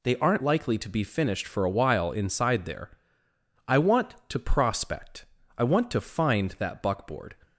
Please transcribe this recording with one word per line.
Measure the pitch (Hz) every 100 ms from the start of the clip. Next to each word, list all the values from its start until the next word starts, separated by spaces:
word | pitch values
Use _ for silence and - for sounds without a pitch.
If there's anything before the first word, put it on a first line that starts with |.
They | 123 123
aren't | 156 214
likely | 139 156 - 110
to | 98
be | 107
finished | 98 - 143 95 -
for | -
a | 92
while | 101 131 110 85
inside | 67 98 - 123 120 85
there. | 71 - - _ _ _ _ _ _ -
I | 135
want | 175 240 - - _
to | 131
'prospect.' | - - 120 - - - - - - _ _ -
I |
want | 120 196 240
to | 110
find | - - 160 107 95
that | - 92 -
buckboard. | 98 98 - 65 50 - _